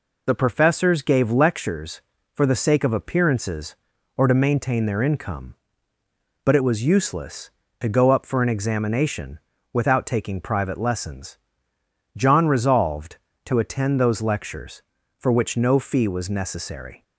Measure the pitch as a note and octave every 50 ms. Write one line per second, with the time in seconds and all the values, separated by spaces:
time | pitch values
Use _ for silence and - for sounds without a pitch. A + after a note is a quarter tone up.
0 | _ _ _ _ _ - B2 - C3 B2 - - D#3 E3 E3 - F#3 F3+ F3 D3+
1 | - - C#3 C3 B2+ G#2+ A#2 B2+ D3 E3+ - - - G#2+ F2 D2+ D#2 E2 - -
2 | _ _ _ _ _ _ _ - C#3+ B2+ B2+ - - D3+ D3+ C#3+ - C3 A2 G2+
3 | - - - F3 F3+ D#3+ C3+ A#2 - G2 E2 D#2 D#2 - - _ _ _ _ _
4 | _ _ _ - C3+ C3 B2+ C3 C3+ C#3+ D#3 D3+ - C3 B2 A#2 A2 G#2+ G2+ G2+
5 | B2 D3 D3+ - - - D#2+ C#2 B1+ B1 - _ _ _ _ _ _ _ _ _
6 | _ _ _ _ _ _ _ _ _ C#3 C3+ C#3+ C3 B2+ A#2 G#2 A#2 C#3+ F#3+ G3+
7 | - - - E2 C#2 - - - - - _ _ _ _ _ _ - A2+ G2+ B2+
8 | B2+ C3 C3+ B2+ - - - C3 B2 A#2+ A#2 G2+ G2+ A2+ A2 G#2+ G#2+ G#2+ A2 B2
9 | D#3 D3 - - C#2+ C2 C#2+ - _ _ _ _ _ _ - B2 A#2 C#3+ C3 C3
10 | - - C3 A2 - - G2 F#2 - - A2+ G2+ G2 F#2 E2+ D#2 A2 A#2+ A#2+ -
11 | - D#2+ C#2 C2 - - - _ _ _ _ _ _ _ _ _ _ _ _ _
12 | _ _ _ G2+ A#2 C3+ C#3 D#3+ E3 D#3 C#3+ B2 A2+ C3+ C3 A#2 F#2+ D#2 D2 D2+
13 | D2+ - - _ _ _ _ _ _ - C3 A#2 G#2+ _ - C3+ C3+ C#3 C#3+ C3
14 | B2+ A#2+ A2+ - A2 A2 G#2 G2+ - - - C#2+ B1+ - - - _ _ _ _
15 | _ _ _ _ - C3+ A#2+ A#2+ A2+ - - A#2+ A#2 B2 C3+ C#3 - - - C3+
16 | A2+ G2+ F2+ F2+ F2 F#2 G2+ G2+ F#2 - - E2+ - - D#2+ C2+ B1 B1 - _
17 | _ _ _